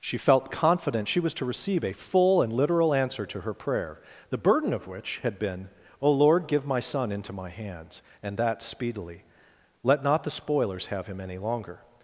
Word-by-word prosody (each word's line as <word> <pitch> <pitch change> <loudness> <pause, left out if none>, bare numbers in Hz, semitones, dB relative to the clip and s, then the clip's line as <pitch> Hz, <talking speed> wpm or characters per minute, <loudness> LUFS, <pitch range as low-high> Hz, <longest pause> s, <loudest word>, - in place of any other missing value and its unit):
She 120 - -3
felt 135 +1 +4
confident 160 -10 +2
she 175 - +2
was 165 -2 -1
to 130 - -4
receive 175 +8 -1
a 95 - -1
full 185 - +4
and 115 - -1
literal 155 +5 +3
answer 130 -5 0
to - - -8
her - - -5
prayer, - - -4 0.3
the - - -2
burden - - +3
of - - -4
which - - -6
had 100 - -3
been 95 -2 -5 0.3
'O 145 - +5
Lord, 150 +4 +5
give 145 -1 +1
my 130 -3 0
son 125 -3 -2
into 100 -1 -7
my 95 -2 -9
hands, 90 -4 -12 0.2
and 100 0 -7
that 115 -1 0
speedily! 115 -7 -7 0.6
Let 135 +3 +4
not 145 +3 +2
the 150 - -3
spoilers 145 - -1
have 95 -3 -6
him 95 -1 -10
any 95 -1 -9
longer.' 105 -3 -5
120 Hz, 200 wpm, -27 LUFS, 100-145 Hz, 0.6 s, O